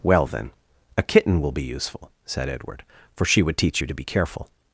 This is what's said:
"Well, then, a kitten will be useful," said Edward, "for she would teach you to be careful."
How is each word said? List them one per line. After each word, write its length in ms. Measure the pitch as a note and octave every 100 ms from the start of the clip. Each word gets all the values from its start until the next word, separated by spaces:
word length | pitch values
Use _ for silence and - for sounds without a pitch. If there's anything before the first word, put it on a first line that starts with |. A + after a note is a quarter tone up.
"Well, 220 | F2+ F#2
then, 260 | C2+ A1+ A1+ _ _ _ _ -
a 40 |
kitten 400 | - G#3+ - E2+
will 100 | G2+
be 120 | C2
useful," 480 | C2 B1 - - - _ -
said 240 | - C2
Edward, 340 | B1 - - - - - -
"for 100 | E2+
she 160 | -
would 160 | D#2+ D#2
teach 240 | E2+ -
you 80 | C#2
to 80 |
be 100 | C#2
careful." 460 | - G2+ E2 - - _ _